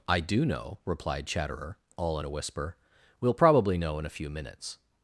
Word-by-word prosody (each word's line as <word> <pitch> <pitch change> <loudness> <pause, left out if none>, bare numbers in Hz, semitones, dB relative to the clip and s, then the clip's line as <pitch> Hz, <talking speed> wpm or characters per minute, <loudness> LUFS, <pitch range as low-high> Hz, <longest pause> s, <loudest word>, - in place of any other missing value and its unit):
"I 90 0 +4
do 105 - +2
know," 145 - -4
replied - - -4
Chatterer, - - -4 0.2
all 80 -3 -1
in 75 - -4
a 70 - -7
whisper. 75 0 -6 0.4
"We'll 125 -1 +3
probably 115 - +7
know 75 -3 -2
in 75 - -5
a - - -7
few 75 -3 -8
minutes." 75 -2 -9
85 Hz, 190 wpm, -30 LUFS, 75-105 Hz, 0.4 s, probably